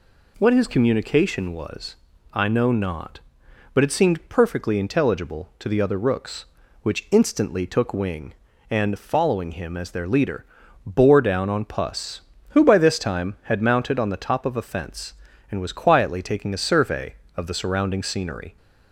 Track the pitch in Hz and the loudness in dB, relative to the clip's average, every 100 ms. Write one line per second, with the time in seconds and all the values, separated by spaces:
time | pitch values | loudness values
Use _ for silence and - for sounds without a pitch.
0 | _ _ _ - 220 247 233 139 117 113 | _ _ _ 0 4 4 2 2 4 2
1 | - 147 165 - 90 82 73 - - - | 2 2 2 -2 -6 -8 -12 -12 -16 -18
2 | _ _ _ 110 101 117 123 117 98 85 | _ _ _ -2 0 2 2 0 -2 -6
3 | - - - _ - - - - 143 - | -12 -18 -20 _ -20 -20 -4 0 0 2
4 | 190 165 - - 233 123 117 104 98 170 | 2 2 -2 2 2 0 -2 -2 0 0
5 | 139 87 82 78 87 _ 110 104 98 95 | 0 0 -4 -10 -14 _ -4 -2 -2 -2
6 | 123 107 - - - _ _ _ 110 - | -2 -4 -8 -18 -18 _ _ _ -4 -4
7 | - 220 - - 104 80 90 - 120 98 | 2 2 2 -2 -4 -4 -2 -2 -2 -4
8 | 98 78 65 - _ _ _ 110 104 101 | -4 -6 -12 -20 _ _ _ -2 -2 -4
9 | - 143 165 101 87 82 82 87 87 90 | -2 0 0 -2 -4 -10 -8 -8 -8 -8
10 | 87 135 127 71 - _ - - - 95 | -2 0 0 -6 -16 _ -20 -18 -6 4
11 | 131 143 110 92 98 104 104 - 85 - | 8 8 6 0 0 -4 -4 -6 -6 -8
12 | - - _ - - 302 302 202 156 151 | -14 -16 _ -20 -2 4 6 8 6 2
13 | 110 90 90 98 - 110 113 123 - 131 | -4 -2 -4 -8 -4 0 2 2 0 -2
14 | 104 95 - 127 135 120 - 92 80 - | -2 -4 -4 -4 -2 -6 -8 -10 -8 -14
15 | - - - - _ 101 90 - - 151 | -16 -18 -20 -20 _ -8 -8 -2 4 4
16 | 90 90 - 104 104 98 - 170 123 69 | 2 -4 -6 -6 -4 -6 0 2 2 -2
17 | 65 - _ - 87 87 92 95 98 95 | -6 -16 _ -10 -6 -6 -2 -2 0 -4
18 | - 101 87 67 - _ _ _ _ | -4 -6 -6 -8 -14 _ _ _ _